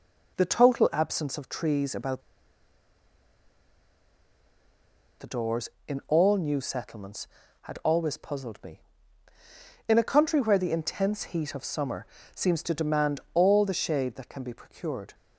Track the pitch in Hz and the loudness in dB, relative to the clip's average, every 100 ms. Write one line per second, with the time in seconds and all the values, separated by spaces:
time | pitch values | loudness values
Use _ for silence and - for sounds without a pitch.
0 | _ _ _ - 175 - 254 240 220 - | _ _ _ -2 -2 6 6 6 2 2
1 | 160 - 143 - 135 - 160 143 139 101 | -2 -2 -6 -6 -10 -4 -2 0 -2 -4
2 | 139 131 _ _ _ _ _ _ _ _ | -6 -6 _ _ _ _ _ _ _ _
3 | _ _ _ _ _ _ _ _ _ _ | _ _ _ _ _ _ _ _ _ _
4 | _ _ _ _ _ _ _ _ _ _ | _ _ _ _ _ _ _ _ _ _
5 | _ _ 131 123 113 117 - _ - 139 | _ _ -6 -4 0 -2 -4 _ -8 -8
6 | - 156 190 202 151 147 - 127 - 110 | 2 4 6 4 0 -2 -2 -8 -8 -12
7 | 98 107 - _ _ _ - - 156 170 | -12 -12 -16 _ _ _ -12 -4 0 2
8 | 160 - - 139 131 107 92 78 _ _ | 0 -6 -8 -6 -6 -10 -14 -16 _ _
9 | _ _ _ _ - - - - - 226 | _ _ _ _ -20 -20 -20 -14 2 2
10 | 226 285 311 302 220 196 180 165 160 - | 6 2 4 2 4 2 2 -2 -4 -2
11 | 196 208 - 170 151 135 - - 139 98 | -2 -2 -4 -4 -4 -6 -8 -4 -4 -4
12 | - - - - 190 165 - 156 151 151 | -8 -20 -20 -4 0 0 -2 -2 0 2
13 | 147 143 - 170 185 208 202 180 - 147 | 0 -2 -2 2 4 4 2 -2 -2 -2
14 | 127 127 120 - 127 117 - - 165 123 | -2 -6 -12 -10 -10 -10 -18 -8 -6 -6
15 | 98 - _ | -8 -18 _